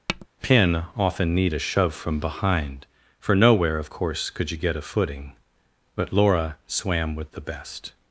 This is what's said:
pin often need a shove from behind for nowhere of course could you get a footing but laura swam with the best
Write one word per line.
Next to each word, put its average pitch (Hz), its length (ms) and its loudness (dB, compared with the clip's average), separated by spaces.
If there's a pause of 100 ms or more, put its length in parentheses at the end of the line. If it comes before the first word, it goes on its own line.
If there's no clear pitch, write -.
(420)
pin 87 420 4 (120)
often 90 380 0
need 90 200 2
a 73 60 -4
shove 87 340 2
from 78 260 -4
behind 76 680 -2 (340)
for 101 160 2
nowhere 95 420 4
of 78 140 -8
course - 400 -4
could 80 220 -6
you 85 60 -6
get 80 180 -2
a 76 60 -6
footing 71 520 -4 (640)
but - 180 -4
laura 92 440 2 (100)
swam 80 480 -2
with 78 180 -8
the - 80 -10
best - 520 -12 (180)